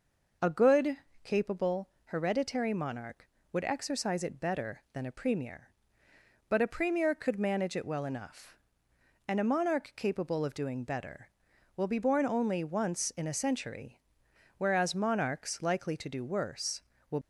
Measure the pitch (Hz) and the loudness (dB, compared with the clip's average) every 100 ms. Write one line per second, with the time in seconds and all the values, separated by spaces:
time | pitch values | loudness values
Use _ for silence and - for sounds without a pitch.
0 | _ _ _ _ 175 156 247 285 294 277 | _ _ _ _ -2 6 8 8 4 -4
1 | _ - - 208 208 185 180 180 190 _ | _ -20 -2 0 0 0 0 0 -6 _
2 | - 170 170 220 269 254 233 202 147 120 | -6 -2 0 0 0 -2 0 0 -2 -4
3 | 117 - - _ _ 180 - 277 - 277 | -10 -14 -20 _ _ -2 -2 -2 -2 -2
4 | 214 180 175 139 170 180 113 101 _ 135 | 0 0 -2 -4 -2 -2 -4 -8 _ -8
5 | 127 - 262 202 120 87 - _ _ _ | -8 -2 0 0 -2 -10 -18 _ _ _
6 | _ - _ _ _ 214 233 - 339 339 | _ -20 _ _ _ 2 2 0 0 2
7 | 320 302 - 202 202 196 185 175 - 151 | 2 2 -2 0 0 0 0 -4 -4 -4
8 | 143 127 104 - - - _ _ _ _ | -2 -6 -8 -16 -20 -20 _ _ _ _
9 | _ _ - 196 214 294 349 302 - - | _ _ -2 0 2 2 2 0 -2 -4
10 | 214 196 170 160 151 143 139 127 123 135 | -2 0 -2 0 0 -2 -4 -4 -4 -6
11 | 92 65 - _ _ _ _ - 190 226 | -6 -14 -20 _ _ _ _ -2 0 2
12 | 247 285 269 233 226 180 160 190 208 175 | 2 2 2 2 2 0 0 0 0 -2
13 | - - 156 147 269 262 - 104 - - | -4 -4 -4 0 0 0 -4 -10 -14 -18
14 | _ _ _ _ _ _ 196 185 180 180 | _ _ _ _ _ _ 2 4 4 2
15 | 220 220 135 151 - - 165 185 - 156 | 2 2 2 -2 -6 -2 0 2 0 -4
16 | 147 131 123 196 113 - - - _ _ | -4 -6 -2 -2 -2 -4 -6 -6 _ _
17 | _ 151 | _ -4